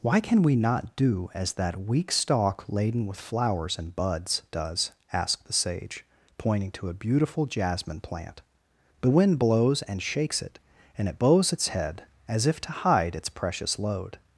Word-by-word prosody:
"Why 210 - +4
can 225 -1 +4
we 150 -6 +5
not 115 0 0
do 110 -10 +1
as 95 -1 -2
that 90 -1 -3
weak 120 - -1
stalk 100 - +2
laden 110 +3 -1
with 100 -1 -9
flowers 100 -7 -2
and 85 +1 -10
buds 90 -1 -1
does?" 80 +1 -2 0.2
asked - - 0
the - - -12
Sage, - - -1 0.3
pointing 100 -3 -1
to 95 - -8
a - - -6
beautiful 145 - 0
jasmine 90 -8 -3
plant. - - -11 0.6
"The 125 - +4
wind 175 +1 +6
blows 120 +5 +4
and 100 -8 -7
shakes 150 +9 -1
it - - -13 0.4
and 100 -3 -2
it - - -9
bows 170 +9 +6
its 170 -1 +1
head 90 +1 -5 0.2
as 110 +4 +1
if 155 0 +2
to - - -7
hide 85 +1 +2
its - - -5
precious - - -3
load. 100 -2 -5
110 Hz, 175 wpm, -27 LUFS, 95-135 Hz, 0.6 s, wind